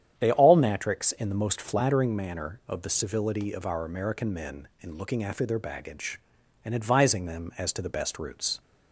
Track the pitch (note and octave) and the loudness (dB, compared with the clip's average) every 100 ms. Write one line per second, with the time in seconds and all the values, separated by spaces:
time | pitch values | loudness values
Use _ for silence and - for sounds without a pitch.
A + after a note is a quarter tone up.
0 | _ _ A2+ - C#3+ F3 A#2+ G2 G#2+ F#2+ | _ _ 2 8 10 10 6 2 -2 -2
1 | - - G#2+ G2 G#2 - - G#2 C3 C#3 | -2 -2 -2 0 0 -2 -2 0 2 4
2 | B2+ G#2+ F#2+ E2+ D#2 G2+ - F#2 F2 - | 2 0 -4 -6 -8 -10 -10 -8 -4 -2
3 | G2+ A2 G#2+ G#2 G2+ F#2 F#2 E2 E2 F2 | 0 0 0 -2 -4 -4 -4 -4 -4 -4
4 | G2+ - A2+ F2 D2 C#2+ C#2+ _ F2 D#2 | -4 -2 -4 -4 -8 -12 -16 _ -14 -10
5 | F#2+ A#2+ G2+ - A#2+ A2+ F2 C#2 C2+ C#2+ | -6 -4 -4 -4 -2 -2 -4 -10 -12 -12
6 | - - _ _ _ _ A2 A#2+ G#2+ C3 | -12 -12 _ _ _ _ -6 -4 2 4
7 | C#3 G2 F2+ E2 E2+ - F2+ - F2 D2 | 6 2 -4 -6 -8 -6 -4 -4 -4 -4
8 | C#2+ - D2 - - - _ _ _ | -4 -6 -12 -6 -6 -6 _ _ _